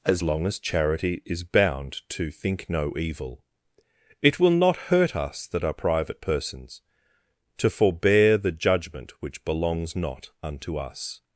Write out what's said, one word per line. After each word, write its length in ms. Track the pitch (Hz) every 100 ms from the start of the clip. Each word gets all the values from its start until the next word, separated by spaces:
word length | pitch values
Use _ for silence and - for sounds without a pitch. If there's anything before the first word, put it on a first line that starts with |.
As 200 | - 90
long 260 | 82 78 90
as 120 | -
Charity 640 | - 87 78 80 90 90
is 180 | - 82
bound 640 | 87 104 98 67 69 - _
to 220 | - 82
Think 380 | - 98 95 -
no 240 | 82 73 76
Evil, 460 | 82 76 65 62 _ _ _ _ _ _ _ _
it 180 | 143 -
will 120 | 180
not 360 | 170 180 170 -
Hurt 260 | 175 180
us 320 | - 71 - -
that 180 | 85
are 80 | 80
Private 500 | - 90 80 80 -
Persons, 640 | - 76 - 67 64 - _ _ _ _ _ _ _ -
to 140 | 113
forbear 680 | - 104 85 98 104 107 107
the 160 | 98
Judgment 600 | 80 98 92 - 69 60 -
which 220 | 76 -
belongs 540 | - 80 85 82 82 92
not 340 | 80 65 - _
unto 340 | 78 71 - 76
us. 440 | 67 - - - _